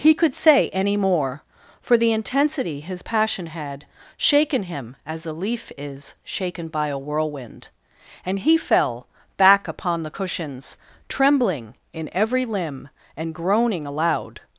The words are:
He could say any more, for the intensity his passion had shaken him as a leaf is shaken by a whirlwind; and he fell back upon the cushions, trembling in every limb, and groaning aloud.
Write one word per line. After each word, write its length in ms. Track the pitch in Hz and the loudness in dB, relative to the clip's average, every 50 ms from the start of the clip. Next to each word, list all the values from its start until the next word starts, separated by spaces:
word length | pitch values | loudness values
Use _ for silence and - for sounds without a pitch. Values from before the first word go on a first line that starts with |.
He 140 | - 311 311 | 6 4 4
could 200 | - 339 294 254 | 6 2 0 0
say 360 | - - 320 294 233 170 - | 4 4 6 6 6 4 2
any 260 | - 185 190 202 202 | 0 -2 0 0 0
more, 480 | 208 202 190 185 160 139 131 127 143 _ _ _ _ - - - _ | 2 2 2 2 2 0 -2 -4 -8 _ _ _ _ -20 -20 -20 _
for 160 | _ - 247 220 | _ 2 4 4
the 120 | 233 226 226 | 4 2 2
intensity 640 | 220 220 - 254 277 294 294 - - 240 175 147 143 | 0 -2 0 2 2 2 2 0 -2 -4 -2 -4 -6
his 220 | 147 170 185 180 | -6 -6 -8 -8
passion 480 | - - 226 220 214 - - - 180 | -6 -2 0 0 0 0 -2 -6 -6
had 380 | 160 147 170 151 143 139 139 - _ _ - - - _ | -8 -6 -6 -6 -6 -6 -8 -10 _ _ -20 -20 -20 _
shaken 460 | - - - 294 285 311 302 302 240 190 175 | -2 0 2 4 4 2 2 0 -4 -2 -2
him 260 | 175 143 123 110 131 _ _ | -6 -6 -6 -8 -14 _ _
as 180 | 147 160 160 160 | -8 -8 -6 -6
a 80 | 165 156 | -6 -6
leaf 380 | 160 185 220 240 226 - - - | -4 -2 -2 -2 -4 -6 -12 -10
is 380 | - 147 143 139 139 - - - _ _ | -8 -8 -8 -8 -10 -12 -16 -18 _ _
shaken 440 | - - - 190 180 - - 165 | -10 -6 -4 -4 -4 -4 -6 -8
by 220 | 160 - 156 151 147 | -4 -2 -2 -2 -2
a 80 | 143 139 | -2 -4
whirlwind; 680 | 135 147 147 156 156 156 147 139 123 113 113 113 - - _ _ _ _ _ _ _ - - - _ | -4 -2 -2 0 0 -2 -4 -6 -10 -10 -14 -16 -18 -20 _ _ _ _ _ _ _ -20 -20 -10 _
and 140 | 185 190 | -4 -4
he 200 | 196 190 285 330 | 0 4 4 4
fell 500 | 320 - - 233 180 151 131 117 123 - _ _ _ _ _ _ | 4 4 2 2 2 2 0 -4 -8 -12 _ _ _ _ _ _
back 300 | - 190 190 196 196 - | 6 6 6 6 6 2
upon 360 | - 156 - - 185 170 165 160 | -8 -10 -4 -2 -2 -2 -2 -4
the 80 | 156 | -6
cushions, 680 | - - 190 180 - - 165 147 135 123 - - - _ _ - - _ _ | -4 -6 -4 -4 -4 -6 -6 -6 -8 -10 -12 -14 -16 _ _ -20 -20 _ _
trembling 680 | _ - - 269 277 294 269 254 202 165 127 113 107 123 _ _ _ | _ -2 0 2 4 4 4 2 0 -2 -4 -8 -12 -18 _ _ _
in 160 | - 165 160 - | -8 -8 -8 -4
every 340 | - 180 214 220 247 254 254 | 0 0 0 2 2 0 0
limb, 440 | 226 214 196 175 156 139 131 131 139 _ _ _ _ _ | 0 -2 -2 -2 -2 -4 -8 -10 -14 _ _ _ _ _
and 180 | - 165 165 | -6 -6 -6
groaning 540 | 160 170 165 185 202 226 240 233 208 165 151 | -4 -2 0 2 4 4 4 2 0 -2 -4
aloud. 540 | 143 143 151 165 170 156 123 107 110 113 - - _ _ | -4 -2 0 0 2 0 0 -2 -8 -12 -18 -20 _ _